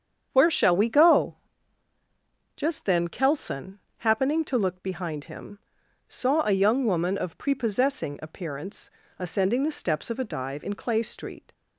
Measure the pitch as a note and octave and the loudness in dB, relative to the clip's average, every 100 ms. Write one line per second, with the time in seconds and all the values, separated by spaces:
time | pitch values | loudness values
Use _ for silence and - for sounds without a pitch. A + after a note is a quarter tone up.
0 | _ _ _ C4 D#4+ - F#3+ F3 A3+ C#4+ | _ _ _ 4 4 4 2 4 4 6
1 | E4+ A#3 C#3+ - _ _ _ _ _ _ | 6 6 2 -10 _ _ _ _ _ _
2 | _ _ _ _ _ - D4 D#4+ - F3 | _ _ _ _ _ -4 -4 -2 0 0
3 | E3+ - C4+ D4+ - C#3 F3+ G3+ _ _ | 0 0 0 2 -4 -8 -8 -16 _ _
4 | A3+ A3 C4+ D#4+ D#4 B3 F#3+ F#3 F#3 E3 | 0 2 2 0 0 0 0 -2 -8 -4
5 | F3 D3+ C#3+ A2 A#2 G2+ _ _ _ _ | -4 -6 -8 -12 -12 -16 _ _ _ _
6 | _ - B3 D#4 G#3+ G3 G3 C4 A#3+ E3+ | _ -4 0 2 2 2 2 2 0 0
7 | F3 G3 F3 _ - C4+ A3 G3+ C4+ - | 0 -2 -4 _ -4 -2 0 0 0 0
8 | C#3+ C#3+ D#3+ - E3+ C#3+ F3+ - - _ | -6 -6 -12 -8 -6 -6 -8 -10 -18 _
9 | _ - F3+ - F#3+ B3 D4 - - D#3 | _ -10 -4 0 2 2 0 -2 -2 -2
10 | - A#3 A#3 C#3+ C3 D3 G3 G3+ - A3 | -2 -6 -4 -4 -6 -6 -6 -6 -2 -2
11 | A#3 - B2 D2+ _ _ _ | -2 -6 -10 -10 _ _ _